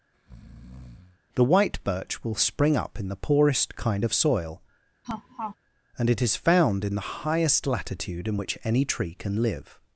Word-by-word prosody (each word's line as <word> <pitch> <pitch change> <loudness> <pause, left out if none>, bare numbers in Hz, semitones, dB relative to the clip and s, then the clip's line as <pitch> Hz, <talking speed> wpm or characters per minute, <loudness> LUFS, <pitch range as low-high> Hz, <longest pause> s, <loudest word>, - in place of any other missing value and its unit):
The 125 - +5
white 190 +8 +3
birch 95 -2 -4
will 115 -2 -4
spring 125 +10 +3
up 125 - -4
in 100 -3 -6
the 100 - -5
poorest 145 +4 +2
kind 110 -2 -2
of 115 - 0
soil, 90 - +1 1.4
and 120 -1 +1
it 120 0 +1
is 120 -1 +3
found 160 - +3
in 100 0 -2
the 105 +8 -7
highest 160 -2 +3
latitude 95 -7 -4
in 105 -2 -2
which 100 -1 -4
any 120 +4 +1
tree 85 -10 -3
can 100 +2 -4
live. 115 -3 -4
115 Hz, 155 wpm, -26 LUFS, 100-140 Hz, 1.4 s, The